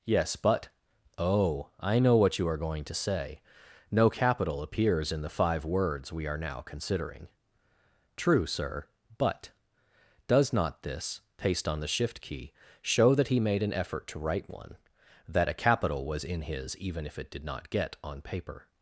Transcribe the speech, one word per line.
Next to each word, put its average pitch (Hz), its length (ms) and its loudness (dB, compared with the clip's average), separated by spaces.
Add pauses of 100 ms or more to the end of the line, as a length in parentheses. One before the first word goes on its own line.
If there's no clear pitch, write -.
"Yes, 98 320 2
but" - 340 0 (500)
"Oh, 87 500 2 (100)
I 107 200 2
know 123 160 6
what 101 240 6
you 87 80 2
are 80 100 0
going 78 280 -4
to 82 100 -10
say: 71 480 -4 (480)
'No 110 180 6
capital 87 540 0
appears 85 480 0
in 80 100 -4
the 76 80 -6
five 82 340 0
words 80 480 -2
we 80 140 -6
are 76 140 -4
now 76 220 -8
considering.' - 640 -6 (920)
True, 123 300 4
sir, 73 400 -6 (300)
but - 320 -2 (760)
does 127 280 4
not 85 300 0
this - 360 -8 (160)
paste - 320 0
on 78 120 -2
the 76 80 -4
'Shift - 340 -4
key' - 320 -12 (260)
show 123 340 6
that 135 140 2
he 123 120 2
made 101 220 2
an 104 120 0
effort - 340 -6
to 80 120 -12
write 80 280 -2
one; - 300 -14 (500)
that 85 220 2
a 80 60 -2
capital 73 520 2
was 76 180 -4
in 85 180 -6
his 76 360 -8
even 82 260 -6
if 73 140 -10
it 69 140 -12
did 69 120 -10
not 71 280 -10
get 98 320 -2
on 71 180 -10
paper? - 460 -10 (140)